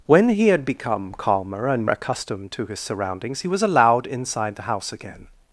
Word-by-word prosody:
When 170 +11 +7
he 220 -1 +4
had 175 -8 +3
become 105 -7 -4
calmer 95 +4 -1
and 125 -5 0
accustomed 100 -1 -4
to 120 - -5
his 105 -1 -9
surroundings 100 +5 -5
he - - -6
was 195 +4 -1
allowed 120 - +5
inside 120 -5 -4
the - - -13
house 105 -5 -4
again. - - -15
115 Hz, 185 wpm, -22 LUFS, 100-140 Hz, -, When